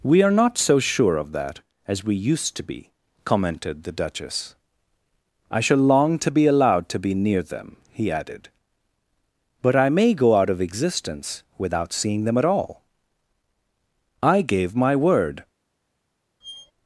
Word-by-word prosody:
"We 165 +9 +5
are 200 - +4
not 235 +3 +3
so 150 -12 +4
sure 120 - +1
of 75 0 -7
that 70 -2 -7 0.3
as 100 -1 -4
we 105 -2 -1
used 140 +12 -2
to - - -8
be," - - -14 0.3
commented 85 -6 -3
the - - -9
Duchess. - - -7 1.0
"I 110 - -1
shall 140 +5 +3
long 135 +4 +4
to - - -1
be 150 0 +4
allowed 135 - +3
to - - -4
be 95 +1 -3
near 95 -1 -1
them," - - -13
he - - -4
added. - - -8 1.1
"But 125 +1 +2
I 135 +1 +4
may 220 +9 +4
go 120 - +4
out 95 0 +3
of 95 -2 -2
existence 95 - -5
without 85 0 -4
seeing 105 0 -2
them 115 +2 0
at 125 - +2
all. 195 +3 -2 1.4
I 200 - +4
gave 95 - -2
my 130 +3 +2
word." 140 - +1
115 Hz, 155 wpm, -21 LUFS, 95-150 Hz, 1.4 s, We